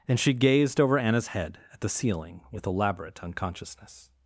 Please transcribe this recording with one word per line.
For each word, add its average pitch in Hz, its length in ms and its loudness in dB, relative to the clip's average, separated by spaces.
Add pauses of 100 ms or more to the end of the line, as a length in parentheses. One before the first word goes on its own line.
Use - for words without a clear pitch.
And 123 120 2
she 139 140 2
gazed 135 460 4
over 139 180 4
Anna's 117 340 2
head 85 320 -6 (140)
at - 80 -16
the 104 80 -2
ceiling 87 640 -4
with 104 160 -10
elaborate 92 560 -2
unconsciousness. - 880 -10 (140)